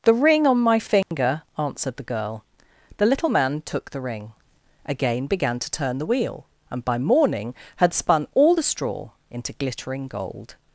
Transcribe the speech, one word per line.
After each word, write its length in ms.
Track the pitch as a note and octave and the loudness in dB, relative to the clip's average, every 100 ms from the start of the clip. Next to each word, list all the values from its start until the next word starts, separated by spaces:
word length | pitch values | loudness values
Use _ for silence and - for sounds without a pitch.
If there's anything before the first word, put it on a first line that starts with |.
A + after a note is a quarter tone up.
"The 120 | - | 4
ring 320 | A#3 D4+ D#4 D4 | 4 4 6 4
on 120 | B3 | 4
my 200 | A#3 A3+ | 4 2
finger," 640 | - G3+ - D3 B2+ D#3 _ - | 2 0 2 0 0 0 _ -6
answered 380 | D3 - C3+ B2 | -6 -4 -8 -8
the 140 | A#2+ | -6
girl. 320 | A2+ G#2+ A2 _ _ _ _ _ - | -4 -4 -8 _ _ _ _ _ 0
The 80 | |
little 240 | G#3+ C4+ D#4+ | 2 2 2
man 320 | F#3 C3 D3 | 2 2 -2
took 300 | - D3 - | -4 -6 -6
the 100 | C#3+ | -8
ring, 320 | B2+ A2 G#2+ - _ _ _ _ - | -6 -8 -10 -18 _ _ _ _ -8
again 400 | C#3 B2+ A#2+ C#3 | -2 0 -2 -2
began 320 | F#3+ C#3 B2 | -2 -2 -4
to 140 | - | -6
turn 260 | - C3+ C3 | -4 -4 -2
the 80 | D#3+ | -2
wheel, 400 | B3+ - G2+ - _ _ | -2 -2 -6 -16 _ _
and 140 | B2+ | -6
by 160 | B2 A#2+ | -2 -2
morning 560 | D3 C#4+ C4+ A2+ A2+ - - - | 2 4 4 0 -6 -10 -20 0
had 160 | F3 | 0
spun 340 | - - D#3 D3 - | 2 2 0 2 4
all 180 | D4+ | 4
the 120 | F4 | 4
straw 480 | - - B2 - - _ _ | 0 -4 -4 -4 -10 _ _
into 240 | A#2+ A#2 | -10 -10
glittering 540 | A2 C3+ - - C3+ C3+ | -6 -6 -6 -8 -8 -6
gold. 480 | G#2+ F#2+ G#2+ A2 - _ | -6 -8 -10 -16 -20 _